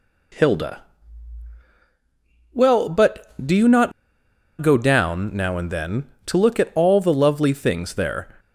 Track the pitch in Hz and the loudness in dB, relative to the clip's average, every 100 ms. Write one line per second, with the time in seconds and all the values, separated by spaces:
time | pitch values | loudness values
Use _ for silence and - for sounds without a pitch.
0 | _ _ _ - 151 87 78 - _ _ | _ _ _ 0 0 0 -4 -10 _ _
1 | - - - - - - _ _ _ _ | -20 -20 -18 -18 -18 -20 _ _ _ _
2 | _ _ _ _ _ 240 254 233 - 165 | _ _ _ _ _ 0 2 2 0 2
3 | 214 - - - 135 190 233 240 240 - | 2 0 -18 -12 0 2 4 4 2 -6
4 | _ _ _ _ _ - 151 135 131 135 | _ _ _ _ _ -2 2 2 2 2
5 | 85 87 101 101 92 90 87 82 80 110 | 0 -4 -6 -4 -4 -4 -4 -6 -6 -8
6 | 143 _ - 180 220 226 190 160 175 202 | -8 _ -6 0 0 0 -2 0 2 2
7 | 180 139 143 147 147 139 131 85 87 - | 2 2 2 2 -2 0 -2 -4 -8 -6
8 | 80 53 - - _ | -6 -6 -12 -20 _